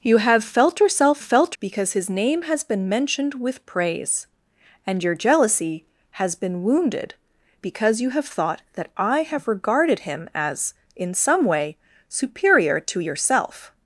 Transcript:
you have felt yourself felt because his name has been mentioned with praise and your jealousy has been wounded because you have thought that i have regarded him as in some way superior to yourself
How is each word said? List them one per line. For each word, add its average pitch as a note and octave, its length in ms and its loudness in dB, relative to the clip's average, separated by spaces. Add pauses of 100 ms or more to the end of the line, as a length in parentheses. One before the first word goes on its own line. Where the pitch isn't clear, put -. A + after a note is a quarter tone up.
you A#3 140 6
have A3+ 260 4
felt C4 360 2
yourself D4 440 4
felt B3 400 2
because G3 360 -4
his F#3 140 -2
name A3+ 340 -2
has D#4 200 -4
been F#3+ 260 -4
mentioned C#4 460 -2
with B3+ 320 -6
praise - 640 -4 (580)
and F#3+ 160 -2
your E3+ 140 0
jealousy G#3+ 680 0 (380)
has F3+ 140 -2
been F3+ 260 -4
wounded B3 520 0 (480)
because A3 400 0
you B3+ 80 -2
have C#4+ 180 -2
thought D#3+ 320 -4 (140)
that - 240 -8
i A#3+ 240 0
have D#4 260 -6
regarded A#3 520 0
him D#3 340 -8
as D3 400 -4 (220)
in F3+ 180 -6
some D#4 320 2
way D3+ 320 0 (320)
superior B3+ 720 2
to - 180 -6
yourself - 720 -2 (140)